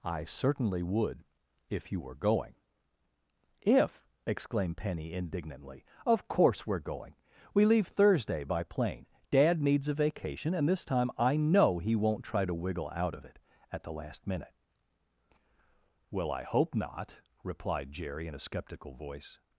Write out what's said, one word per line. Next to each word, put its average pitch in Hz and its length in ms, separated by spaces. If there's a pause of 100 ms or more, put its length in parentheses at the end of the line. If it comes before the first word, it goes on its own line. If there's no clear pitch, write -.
"I 82 220
certainly 98 580
would, 87 400 (460)
if 95 220
you 92 100
were 65 140
going." 80 400 (1040)
"If!" - 460 (180)
exclaimed 101 520
Penny 82 360
indignantly. 82 720 (220)
"Of 233 200
course - 380
we're 98 140
going! 69 380 (360)
We 208 140
leave 220 200
Thursday 147 560
by 85 200
plane. - 440 (220)
Dad 156 320
needs 143 260
a 151 60
vacation 147 640
and 147 120
this 180 180
time 123 340
I 127 160
know 151 420
he 101 180
won't 107 300
try 98 200
to 90 80
wiggle 85 360
out 85 240
of 67 120
it - 120 (340)
at - 120
the 80 100
last 78 320
minute." 92 280 (1600)
"Well, 87 220
I 65 120
hope 139 300
not," - 440 (260)
replied 78 480
Jerry 76 340
in 80 100
a 78 60
skeptical 80 540
voice. 71 460 (180)